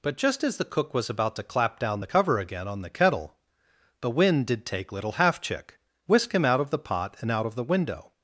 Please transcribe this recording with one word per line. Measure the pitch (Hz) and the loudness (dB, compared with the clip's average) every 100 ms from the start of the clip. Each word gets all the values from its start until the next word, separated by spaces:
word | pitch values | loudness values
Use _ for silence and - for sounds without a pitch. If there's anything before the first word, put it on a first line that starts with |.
But | 147 143 | -4 0
just | 277 262 | 0 2
as | 294 - | -2 -2
the | |
Cook | - - 143 | -2 -2 0
was | 127 113 | -2 -2
about | 110 110 | 0 -2
to | - | -2
clap | - 127 117 - | -4 0 0 0
down | 113 104 | -4 -4
the | |
cover | 95 185 190 113 | 2 2 2 0
again | 90 92 98 | -2 -8 -8
on | 101 | -8
the | 87 | -10
kettle, | - 185 107 78 _ _ _ _ _ _ _ | 2 2 2 -8 _ _ _ _ _ _ _
the | 120 | -4
Wind | 127 190 156 | 2 4 4
did | 120 117 | 2 -2
take | - 95 98 | -2 -8 -6
Little | 98 107 | -6 -6
Half | - 175 - | 2 2 2
Chick, | - 73 - _ _ _ - | -6 -8 -8 _ _ _ 2
whisk | 226 - | 2 2
him | 190 | 0
out | 139 127 | 2 2
of | 139 | 0
the | 147 | -4
pot | - 92 95 - | -2 -4 -4 -6
and | 110 | -2
out | 113 110 | -2 -2
of | |
the | 110 | -6
window. | 120 185 147 87 - _ | -2 0 0 -6 -12 _